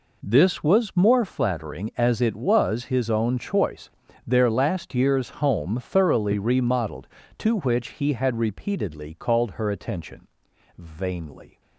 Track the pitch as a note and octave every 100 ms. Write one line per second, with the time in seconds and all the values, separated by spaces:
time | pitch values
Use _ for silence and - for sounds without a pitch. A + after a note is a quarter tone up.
0 | _ _ F#2+ A#2 F3+ - D3+ G#3 A3 -
1 | G3 B3+ G#3 - A2 E2 D#2 C#2+ G#2 -
2 | A#2+ A2 A#2+ G2+ C#3 G#3+ F#2 A#2 - B2+
3 | A2+ A2 A#2 B2+ - G3+ C3 - - _
4 | _ - - B2 B2 A2+ C#3+ F#3 - B2+
5 | C3+ C3+ B2+ - D3 G2 D#2 B2 - F#3+
6 | F#3 B2 G#2 G#2 G#2 B2+ A#2+ B2 G#2+ C2+
7 | - - - - G#3+ A3+ C3 A#2+ - -
8 | C#3+ A#2+ C3 A2+ A2+ - - G3 G2 D2+
9 | D2+ D#2+ - A#2 A#2+ - G#2+ G2 - F#2+
10 | - - _ _ _ _ _ - E2 D#2+
11 | F#2 F2+ D#2 - - _ _